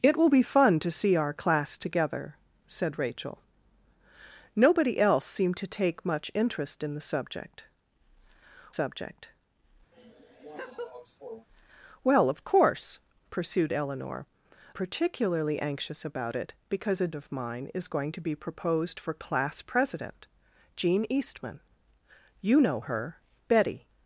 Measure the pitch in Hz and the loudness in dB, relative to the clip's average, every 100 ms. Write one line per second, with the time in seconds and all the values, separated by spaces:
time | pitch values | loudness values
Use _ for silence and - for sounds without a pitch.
0 | 269 302 330 262 240 277 269 160 175 - | 6 6 6 6 6 6 6 6 0 0
1 | 202 170 147 147 185 156 143 - 165 170 | 2 4 2 -2 2 2 0 -8 -4 -2
2 | 156 131 143 - _ _ _ - - - | -2 -4 -10 -16 _ _ _ -6 -4 -2
3 | 127 - - - _ _ _ _ _ _ | -4 -4 -12 -12 _ _ _ _ _ _
4 | _ - - - - - 262 349 254 - | _ -20 -20 -20 -8 4 6 6 2 4
5 | 208 139 - - 185 180 196 - 185 - | 4 4 0 -2 0 0 -8 -2 -2 -2
6 | 180 151 - 208 233 - 143 - 151 147 | -4 -4 -4 -2 -2 -2 -8 -6 -8 -8
7 | - 147 - - - - - _ _ _ | -6 -6 -6 -12 -14 -18 -20 _ _ _
8 | _ _ _ _ - - - - 135 - | _ _ _ _ -20 -20 -12 -6 -6 -6
9 | - - - _ _ _ _ _ _ _ | -14 -14 -20 _ _ _ _ _ _ _
10 | - - - _ 294 - 508 - 480 494 | -20 -20 -20 _ -18 -14 -14 -12 -12 -14
11 | 494 _ 494 453 _ _ _ - - - | -20 _ -16 -16 _ _ _ -20 -20 -2
12 | 254 269 131 156 - 381 214 - - - | 4 4 4 0 2 6 6 2 -10 -14
13 | _ _ _ - 165 185 156 143 143 135 | _ _ _ -8 -2 -2 0 -2 -4 -8
14 | 131 127 147 _ _ _ - - 185 - | -8 -10 -12 _ _ _ -20 -8 -8 -2
15 | 349 - 208 170 151 151 147 143 - 160 | -4 0 -2 0 -2 -2 -2 -4 -8 -8
16 | 151 139 120 120 - - _ 196 220 185 | -8 -6 -4 -4 -8 -12 _ -4 -2 -2
17 | 180 151 - 139 120 120 135 180 175 151 | -2 -4 -8 -6 -6 -6 -8 -8 -4 -4
18 | 147 156 160 151 - - 175 165 175 - | -4 -6 -6 -6 -8 -6 -2 0 -2 -6
19 | - 160 - 139 139 - - 240 269 - | -10 -10 -4 -2 -2 -6 -4 -2 -2 -4
20 | - _ - _ _ _ _ - 175 190 | -12 _ -20 _ _ _ _ -2 2 2
21 | 220 269 - - 117 143 _ _ _ _ | 2 -2 -2 -10 -14 -14 _ _ _ _
22 | _ - _ _ 190 277 214 120 139 113 | _ -20 _ _ 2 4 4 0 -4 -4
23 | 131 - _ _ _ 226 156 - _ _ | -6 -12 _ _ _ 4 4 -4 _ _